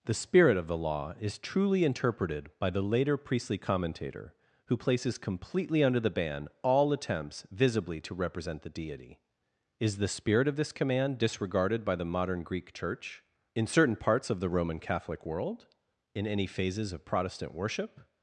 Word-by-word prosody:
The 115 Hz, -, 0 dB
spirit 170 Hz, -, +7 dB
of 90 Hz, -, -2 dB
the 85 Hz, +1 st, -2 dB
law 75 Hz, -2 st, -3 dB
is 105 Hz, -1 st, -4 dB
truly 195 Hz, -, +2 dB
interpreted 100 Hz, -, 0 dB
by 95 Hz, -2 st, 0 dB
the 100 Hz, +2 st, 0 dB
later 125 Hz, +8 st, +3 dB
priestly 125 Hz, -6 st, -2 dB
commentator 85 Hz, -8 st, -3 dB, 0.3 s
who 125 Hz, -, +2 dB
places 125 Hz, -1 st, 0 dB
completely 155 Hz, -, 0 dB
under 125 Hz, -2 st, +5 dB
the 110 Hz, -2 st, +2 dB
ban 75 Hz, -5 st, -3 dB, 0.2 s
all 140 Hz, +3 st, +5 dB
attempts 80 Hz, -, -3 dB
visibly 100 Hz, -7 st, +1 dB
to -, -, -9 dB
represent -, -, -4 dB
the -, -, -12 dB
Deity. 80 Hz, -2 st, -11 dB, 0.6 s
Is 105 Hz, -3 st, 0 dB
the 100 Hz, -1 st, +1 dB
spirit 110 Hz, +7 st, +2 dB
of 150 Hz, -, +2 dB
this 150 Hz, 0 st, -1 dB
command 135 Hz, -2 st, +1 dB
disregarded 110 Hz, -1 st, +1 dB
by 95 Hz, -3 st, 0 dB
the 90 Hz, -, -4 dB
modern 90 Hz, 0 st, -2 dB
Greek 90 Hz, +2 st, -7 dB
church? -, -, -7 dB, 0.3 s
In 110 Hz, -1 st, +2 dB
certain 160 Hz, -8 st, +5 dB
parts 115 Hz, +5 st, +2 dB
of 115 Hz, -6 st, -1 dB
the 95 Hz, -1 st, -1 dB
Roman 85 Hz, -2 st, 0 dB
Catholic -, -, -5 dB
world? -, -, -5 dB, 0.5 s
In 100 Hz, -, -2 dB
any 100 Hz, -3 st, -1 dB
phases 95 Hz, +1 st, -3 dB
of 85 Hz, -, -10 dB
Protestant -, -, -3 dB
worship? -, -, -4 dB
105 Hz, 170 wpm, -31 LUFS, 90-130 Hz, 0.6 s, spirit